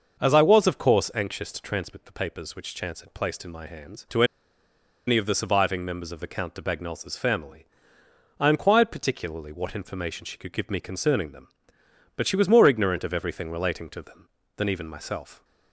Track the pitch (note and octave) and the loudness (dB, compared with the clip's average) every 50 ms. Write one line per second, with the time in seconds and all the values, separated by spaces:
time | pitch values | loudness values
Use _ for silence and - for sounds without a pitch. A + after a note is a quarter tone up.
0 | _ _ _ _ C3 C3+ C#3 D3+ D#3 E3+ G#3+ A3 F#3+ F#3 C#3+ _ - B2+ A2+ G2+ | _ _ _ _ 2 6 6 6 8 8 6 6 6 4 -2 _ 4 4 6 6
1 | F#2 - - A2+ G2+ G2 - - - - - - - - G#2 G2 E2 - - - | 4 0 -4 -4 -4 -4 -6 -8 -10 -10 -10 -14 -8 -4 -4 -4 -4 -6 -12 -18
2 | _ - _ - G2 E2+ _ E2+ D#2+ - - F#2+ - - - - F2+ F2 E2 - | _ -18 _ -6 -6 -6 _ -10 -12 -10 -12 -12 -12 -12 -10 -8 -8 -8 -8 -10
3 | - - _ - G#2+ F#2 - - - F2 E2 E2 D#2+ D#2 F2 D#2 D2 D2+ G2+ - | -16 -18 _ -4 -4 -4 -4 -8 -12 -12 -12 -12 -12 -12 -14 -14 -14 -16 -16 -18
4 | - _ - A#2 A#2 - _ _ _ _ _ _ _ _ _ _ _ _ _ _ | -16 _ 2 2 2 2 _ _ _ _ _ _ _ _ _ _ _ _ _ _
5 | _ B2 A#2+ A2+ G2+ G#2 G2 - - F#2 G#2 G2 F#2+ F2+ F#2+ F2+ F2+ F#2 F2 F2 | _ 2 2 2 2 2 0 0 2 2 4 4 4 2 0 -4 -4 -4 -4 -6
6 | F2 D#2+ E2+ E2 F2+ - - - F#2 E2 _ - E2 F#2+ F2 D2+ F2 E2+ E2 - | -6 -8 -8 -10 -10 -8 -4 -6 -6 -4 _ -6 -4 -4 -4 -4 -6 -8 -8 -8
7 | - - - - - B2 A2+ F2+ D#2 C#2 - D#2 - _ _ _ _ _ _ _ | -10 -12 -10 -4 -2 -2 -2 -2 -4 -12 -18 -20 -20 _ _ _ _ _ _ _
8 | _ _ _ _ _ _ _ _ D3 D3 D3+ D3 - G3 G#3 A#3 A#3 - - C#3+ | _ _ _ _ _ _ _ _ 2 2 2 4 4 6 6 6 4 2 -2 -4
9 | - - B2+ - - E2+ D#2 D#2+ D2+ D2+ D2+ E2 F2+ F#2 - G#2 F#2 - - F#2 | -4 -4 -4 -2 -6 -6 -6 -8 -10 -10 -6 -4 -4 -4 -4 -8 -8 -6 -8 -6
10 | F2 E2+ - - - - - _ - F2+ - - G2+ - G2 F2+ - - F#2+ - | -6 -6 -6 -8 -12 -14 -14 _ -12 -6 -6 -6 -4 -2 -4 -6 -4 -6 -8 -2
11 | - D3+ C#3 G#2+ E2+ D2 C2+ - B1+ _ _ _ _ _ _ _ _ _ _ _ | 0 2 2 2 -2 -4 -10 -18 -20 _ _ _ _ _ _ _ _ _ _ _
12 | _ _ _ - A#2 - - F#3+ G3+ E3 A3 A#3+ G3+ D3 B2 A2 G2+ F#2+ F2+ E2+ | _ _ _ -4 -2 0 2 2 4 6 8 8 8 8 6 4 2 2 2 0
13 | - F2 F2 F2 F#2+ F2 - - F2 E2 E2 E2+ F2+ F#2 E2 - E2+ D#2+ - F2 | -2 -2 -2 -2 -2 -4 -6 -6 -8 -6 -4 -2 -2 -2 -2 -4 -8 -12 -12 -12
14 | D#2 - - - - _ _ _ _ _ _ - G#2 G2+ F#2+ E2+ E2 D#2+ D2+ D2+ | -14 -14 -20 -20 -20 _ _ _ _ _ _ -4 -2 -2 -2 -4 -6 -12 -12 -12
15 | - - G#2 D#2 D2 - - - _ _ _ _ _ _ | -8 -8 -8 -8 -8 -14 -20 -20 _ _ _ _ _ _